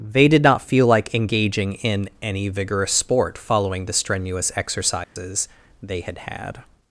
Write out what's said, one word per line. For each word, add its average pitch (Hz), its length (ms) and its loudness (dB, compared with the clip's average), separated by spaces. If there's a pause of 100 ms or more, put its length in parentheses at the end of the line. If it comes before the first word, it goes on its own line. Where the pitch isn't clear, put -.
They 123 240 4
did 151 140 6
not 139 220 4
feel 127 240 4
like 110 260 2
engaging 107 640 0
in 101 340 -2 (140)
any 101 260 -4
vigorous 98 420 -4
sport 113 460 0
following 95 480 0
the 123 80 -6
strenuous 92 600 -2
exercises 92 920 -6 (360)
they 95 180 -6
had - 180 -10
had. - 440 -12 (280)